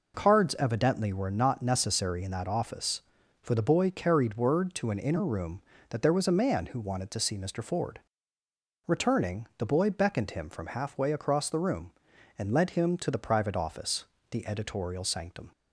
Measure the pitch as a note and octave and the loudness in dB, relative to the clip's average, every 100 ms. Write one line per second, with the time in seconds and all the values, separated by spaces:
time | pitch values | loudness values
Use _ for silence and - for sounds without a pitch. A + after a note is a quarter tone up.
0 | _ - G3+ G#3+ F3 - C3 A2 C3 B2 | _ 2 6 6 6 2 0 2 2 2
1 | G#2+ F#2+ F#2+ G2+ B2+ - B2 B2 G#2+ - | -2 -2 -2 2 2 2 0 0 0 0
2 | F#2+ F2 F#2 F#2 F#2 A2 - - - - | -2 -2 -4 -4 -2 -2 -4 -6 -6 -6
3 | _ _ _ _ - A#2 G#2+ E3 F#3+ F#3 | _ _ _ _ -2 0 4 4 4 0
4 | E3+ D#3+ A#2+ G#2 B2 D#3+ F#3 - A#2 G2+ | 2 4 4 2 2 2 0 -2 -2 0
5 | A#2+ F3+ F#3+ G#2 E2+ F#2 _ - _ A2+ | 0 0 0 -2 -4 -8 _ -20 _ 0
6 | D3+ F3+ F#3+ F3+ C4 C#3 F#2+ B2 G2+ F#2+ | 2 4 2 2 2 0 -2 -6 -6 -6
7 | F#2+ - - G2+ F#2+ - - F3 - - | -6 -4 -4 -4 -6 -8 -4 -4 -4 -8
8 | _ _ _ _ _ _ _ _ - E3+ | _ _ _ _ _ _ _ _ -2 2
9 | - C4 F#2+ F#2 A2+ - A#2 D3 G#3 F#3 | 4 2 0 -4 -10 -6 0 2 2 2
10 | G3+ - G2+ E2+ E2 - E2+ A#2+ C#3 - | 2 2 -2 -6 -8 -10 -8 -6 -6 -2
11 | C3+ D3+ - C#3+ - D#3+ F#3 F2 F2 _ | -2 0 0 0 0 -2 -2 -2 -6 _
12 | _ - - - G2+ B2+ F3+ - E3+ F3 | _ -20 -20 -6 0 2 2 2 0 0
13 | - B2+ - A2 G#2 F#2+ D#2+ - - - | -2 -4 2 2 2 -2 -4 -6 -6 -6
14 | - _ _ A#2 - G#2 - G#2 F2+ F2+ | -6 _ _ -8 -4 -6 -4 -4 -4 -4
15 | F2+ - E2+ - - _ _ | -4 -4 -8 -14 -18 _ _